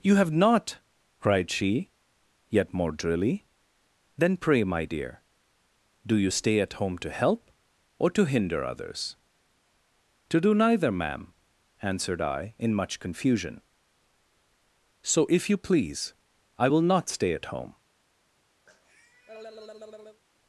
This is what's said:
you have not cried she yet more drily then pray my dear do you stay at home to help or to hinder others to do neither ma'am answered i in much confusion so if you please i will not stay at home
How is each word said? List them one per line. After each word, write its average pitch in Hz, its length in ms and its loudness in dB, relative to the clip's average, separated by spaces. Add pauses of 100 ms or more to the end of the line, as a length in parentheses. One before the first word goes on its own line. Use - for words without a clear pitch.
you 196 120 8
have 190 160 4
not 202 480 2 (400)
cried 95 320 2
she 104 400 -2 (580)
yet 98 240 2
more 85 180 0
drily 87 540 -2 (720)
then 180 200 2
pray 139 260 2
my 87 220 -2
dear 73 400 -8 (840)
do 110 80 2
you 98 160 2
stay 107 320 0
at - 140 -4
home 92 240 -4
to - 100 -10
help 165 420 -2 (460)
or - 140 0
to 208 140 2
hinder 95 380 0
others - 540 -10 (1120)
to 165 100 2
do 208 140 4
neither 214 380 4
ma'am 80 420 -6 (480)
answered 95 400 -4
i 78 380 -4
in 113 160 0
much 95 240 -2
confusion 90 600 -2 (1400)
so - 280 2
if 175 180 2
you 202 80 2
please 101 560 -2 (460)
i 127 100 2
will 151 140 4
not 175 280 2
stay 90 240 -2
at - 140 -8
home 62 280 -10 (2750)